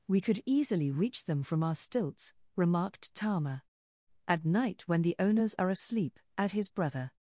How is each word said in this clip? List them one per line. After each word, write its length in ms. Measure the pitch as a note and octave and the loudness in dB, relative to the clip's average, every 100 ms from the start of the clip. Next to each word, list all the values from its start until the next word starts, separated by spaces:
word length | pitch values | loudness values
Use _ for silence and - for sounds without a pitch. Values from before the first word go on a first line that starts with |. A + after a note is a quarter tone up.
| - | 2
We 140 | F#3+ | 2
could 200 | G3+ G3+ | 2 0
easily 460 | - C4+ C#4+ F3+ C#3+ | 2 0 2 0 0
reach 340 | C#3 A#3 - | 0 0 -2
them 180 | - D3 | -2 -2
from 200 | C3+ D#3+ | 0 0
our 120 | D#3+ | 0
stilts," 580 | D#3 - B3+ D#3 - - - - | -2 -2 -2 -2 -6 -12 -12 -8
remarked 580 | - F3 F3 F#3+ - - | 0 2 2 0 -6 -14
Tama." 500 | - G#3+ F#3+ C#3+ C3+ _ _ _ _ _ - - | -6 -2 0 -2 -6 _ _ _ _ _ -14 -2
At 180 | E3+ | 0
night, 420 | D#3+ G3 B3 - - | 2 2 0 -4 -2
when 140 | E3+ | 2
the 140 | E3+ - | 2 2
owners 360 | F#3+ G#3+ A3 - | 2 2 0 0
are 120 | F#3 | 0
asleep," 500 | F#3+ - A3+ D#3+ - _ - | 0 -2 -2 -2 -6 _ -4
add 140 | G3+ | -2
his 180 | G#3 G3+ | 0 -2
brother. 420 | - D#3 C3+ C3 _ _ | -2 -2 -2 -8 _ _